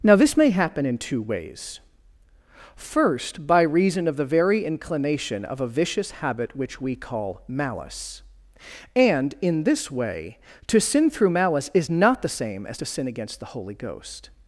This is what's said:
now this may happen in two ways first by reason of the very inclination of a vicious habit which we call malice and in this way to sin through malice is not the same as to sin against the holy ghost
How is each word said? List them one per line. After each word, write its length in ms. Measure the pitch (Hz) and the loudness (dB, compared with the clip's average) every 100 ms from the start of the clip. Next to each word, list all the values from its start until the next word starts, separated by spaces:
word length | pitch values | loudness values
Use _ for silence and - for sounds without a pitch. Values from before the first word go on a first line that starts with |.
now 120 | 214 | 8
this 200 | 202 294 | 8 8
may 140 | - 302 | 6 4
happen 360 | 190 165 - | 4 0 0
in 120 | 139 120 | -2 -2
two 240 | - 127 | -4 -4
ways 580 | 107 98 78 67 - - _ _ _ _ _ _ _ - - | -2 -6 -6 -14 -16 -16 _ _ _ _ _ _ _ -20 -20
first 720 | - - 302 269 127 - - | -20 -4 2 2 0 -6 -10
by 160 | 147 175 | 2 4
reason 460 | 165 165 190 175 170 | 6 4 2 2 -2
of 100 | 143 | -2
the 80 | |
very 400 | 135 160 180 214 | 0 2 4 2
inclination 800 | 170 156 - 156 143 147 - 101 | 0 -6 -4 -2 -2 -2 -4 -6
of 160 | 101 131 | -6 -6
a 60 | 123 | -2
vicious 440 | 120 175 - 185 | 0 0 -2 -6
habit 440 | - 147 117 117 | -6 -6 -4 -6
which 260 | 135 127 - | -6 -8 -6
we 140 | 131 | -6
call 460 | 127 - 117 101 92 - | -6 -6 -6 -6 -8 -8
malice 760 | 131 139 95 69 - - - - - _ _ - - - | -6 -4 -6 -12 -14 -14 -16 -20 -20 _ _ -20 -20 -4
and 400 | 254 254 143 139 - | 4 4 4 0 0
in 220 | 180 160 | 0 2
this 280 | 165 302 - | 2 0 -2
way 460 | 131 113 85 82 - - - - | -4 -4 -6 -10 -16 -20 -20 2
to 120 | 220 | 2
sin 300 | - 285 320 | 4 2 2
through 200 | - 196 | 4 2
malice 400 | 175 185 143 135 | 4 2 0 0
is 160 | 185 151 | 0 2
not 320 | 170 208 262 | 4 4 2
the 80 | 165 | -4
same 360 | - 113 95 | -4 -6 -6
as 120 | 101 113 | -10 -10
to 80 | |
sin 220 | 139 - 131 | -8 -6 -6
against 320 | 113 107 - | -8 -10 -12
the 80 | 101 | -12
holy 280 | 123 95 | -10 -10
ghost 560 | 104 113 73 - - - _ | -10 -12 -12 -14 -18 -20 _